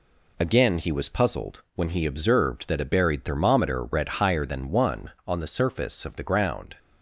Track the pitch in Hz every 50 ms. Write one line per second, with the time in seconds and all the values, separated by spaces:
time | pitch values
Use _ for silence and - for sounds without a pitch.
0 | _ _ _ _ _ _ _ - 90 82 110 120 127 113 87 82 - 85 76 69
1 | 67 - - - 123 120 - - 52 50 - - _ _ _ - 87 82 87 90
2 | 80 76 67 76 76 110 123 123 78 65 60 - - - 80 71 69 67 95 92
3 | 90 82 76 69 - - 71 71 85 107 131 131 90 73 65 64 60 64 - 78
4 | 73 - - - 104 95 90 78 73 65 69 65 67 67 85 117 131 95 62 53
5 | 50 - - _ _ - 90 85 80 - - - 127 131 - - 67 55 - -
6 | - 76 - - 73 - 92 104 101 87 58 50 50 - - - _ _ _ _